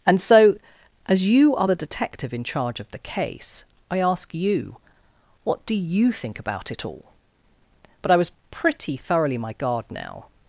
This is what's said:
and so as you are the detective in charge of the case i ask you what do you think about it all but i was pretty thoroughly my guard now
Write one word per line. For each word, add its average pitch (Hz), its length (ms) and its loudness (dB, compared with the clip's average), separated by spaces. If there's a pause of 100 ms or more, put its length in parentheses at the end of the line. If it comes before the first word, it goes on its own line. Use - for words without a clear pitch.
and 190 160 4
so 220 340 8 (520)
as 190 180 2
you 262 300 6
are 190 120 0
the 190 100 2
detective - 560 -8
in 120 120 -6
charge 120 360 -4
of - 100 -16
the - 80 -12
case - 640 -8 (260)
i 185 80 -2
ask 180 360 0
you 165 420 -2 (680)
what - 220 -4
do 220 80 -2
you 202 380 0
think 113 260 -10
about 98 320 -8
it - 160 -10
all - 280 -14 (880)
but 185 80 -4
i 180 60 6
was 175 160 0 (180)
pretty - 460 -4
thoroughly 151 420 -2
my 113 140 -8
guard 120 380 -4
now - 400 -14 (180)